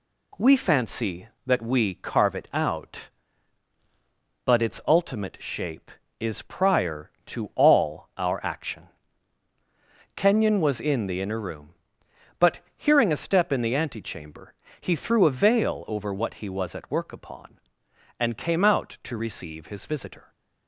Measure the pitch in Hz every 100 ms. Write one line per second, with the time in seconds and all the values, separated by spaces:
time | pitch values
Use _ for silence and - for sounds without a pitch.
0 | _ _ _ - 240 269 - 143 113 -
1 | 104 87 110 _ - 127 117 127 104 90
2 | - 127 104 90 - 147 147 80 - -
3 | - _ _ _ _ _ _ _ _ _
4 | _ _ _ _ - 120 113 - - 165
5 | - 110 101 - - - 90 80 - -
6 | _ _ 113 104 - - 196 160 87 76
7 | 78 _ - 123 107 - 143 123 78 78
8 | - - 90 95 - - - - 90 _
9 | _ _ _ _ _ _ _ _ _ _
10 | _ - 196 214 220 208 156 123 151 135
11 | 98 90 98 113 101 76 78 _ _ _
12 | _ _ _ _ 175 - _ _ - 302
13 | 208 147 - 190 165 131 117 131 160 110
14 | - 82 76 - - _ _ - - 160
15 | - 226 165 127 202 240 107 73 85 107
16 | 101 98 107 - 101 95 90 90 - 156
17 | 165 - - 67 - - _ _ _ _
18 | _ _ 117 113 - 165 208 147 69 -
19 | - 113 113 - 87 78 78 104 - 151
20 | 95 - - _ _ _